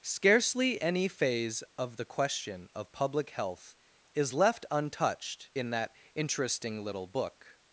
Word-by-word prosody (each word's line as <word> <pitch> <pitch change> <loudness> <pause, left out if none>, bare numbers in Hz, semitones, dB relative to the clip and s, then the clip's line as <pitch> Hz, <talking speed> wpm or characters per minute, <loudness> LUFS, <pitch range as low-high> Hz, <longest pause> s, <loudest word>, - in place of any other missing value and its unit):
Scarcely 245 +4 +5
any 180 +4 +2
phase 115 -9 0
of 125 -3 -5
the 120 - -5
question 105 -10 -2
of 105 -3 -9
public 140 +1 -1
health 90 -1 -6 0.4
is 145 -3 +1
left 200 - +4
untouched 150 -1 -2
in 125 -3 -3
that 115 -2 -1 0.2
interesting 120 -8 -1
little 95 -3 -6
book. 95 - -6
135 Hz, 130 wpm, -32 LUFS, 110-155 Hz, 0.4 s, Scarcely